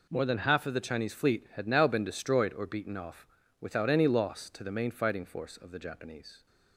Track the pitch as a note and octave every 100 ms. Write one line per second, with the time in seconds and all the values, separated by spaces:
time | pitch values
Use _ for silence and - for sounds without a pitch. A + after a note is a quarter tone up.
0 | _ B2+ C3 A#2 C3 D3 C#3+ B2+ - A#2+
1 | A2 - D3 A2+ - - G2+ C3+ D3+ A2+
2 | F#2+ - - C3 G2+ E2+ G2 G#2+ G2 G2+
3 | E2+ - - _ _ _ - A2+ A2 D3+
4 | D#3 A#2+ G2 - - - F#2+ G#2 A#2+ A#2
5 | A2+ G2 F2 E2+ D#2+ - F2+ F2 E2 D#2+
6 | D#2+ D#2 - - _ _ _